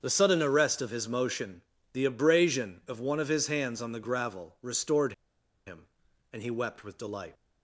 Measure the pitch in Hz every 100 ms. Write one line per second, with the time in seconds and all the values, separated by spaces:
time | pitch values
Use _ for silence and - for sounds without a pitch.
0 | 131 - 196 175 147 143 143 - 120 117
1 | 107 123 127 - 107 87 _ _ _ 131
2 | 135 120 151 170 175 127 107 90 - 113
3 | 131 147 147 151 143 151 131 117 117 117
4 | 107 123 120 98 80 _ 123 117 - 147
5 | 139 98 _ _ _ _ - 85 _ _
6 | _ _ _ 113 120 117 117 - 104 -
7 | 110 101 85 - _ _